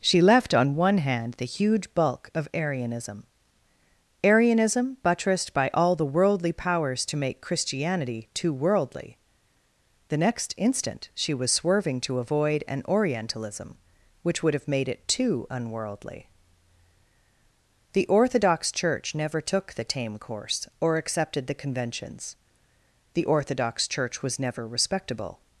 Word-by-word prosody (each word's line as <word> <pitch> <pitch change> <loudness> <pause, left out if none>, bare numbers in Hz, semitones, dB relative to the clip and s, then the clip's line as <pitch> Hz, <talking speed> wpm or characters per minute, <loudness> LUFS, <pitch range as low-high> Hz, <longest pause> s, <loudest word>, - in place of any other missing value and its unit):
She 180 - +6
left 225 +8 +7
on 140 +2 +4
one 190 +5 +4
hand 120 -7 -2
the 125 - -5
huge 205 - 0
bulk 165 -3 0
of 160 -2 -4
Arianism 120 -7 -4 1.0
Arianism, 230 +4 +5
buttressed 175 +1 +1
by 135 -1 +2
all 175 +2 +4
the 160 - 0
worldly 175 +4 +3
powers 155 -10 -1
to 150 - -4
make 135 -3 -4
Christianity 140 -7 -2
too 170 -2 -1
worldly. 165 +2 -1 0.9
The 150 - -1
next 230 +9 0
instant 255 +6 -1
she 155 - -1
was 125 -3 +1
swerving 170 - +2
to 125 +1 -2
avoid 150 +4 0
an 135 0 -5
orientalism, 115 - -2 0.5
which 170 0 -1
would 155 -2 +2
have 145 +1 -6
made 135 -2 0
it 125 - -8
too 250 -6 +1
unworldly. 115 -5 -8 1.7
The 195 -1 +2
orthodox 205 -5 +4
Church 170 - -1
never 155 +1 -2
took 195 +3 -3
the 115 - -5
tame 115 -3 -4
course 105 -1 -5
or 165 0 +2
accepted 155 -3 -2
the 145 - -4
conventions; 125 -4 -7 0.8
the 170 - 0
orthodox 135 -5 0
Church 125 -2 -4
was 130 -2 -2
never 120 -3 -5
respectable. 120 - -2
150 Hz, 135 wpm, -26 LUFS, 125-185 Hz, 1.7 s, left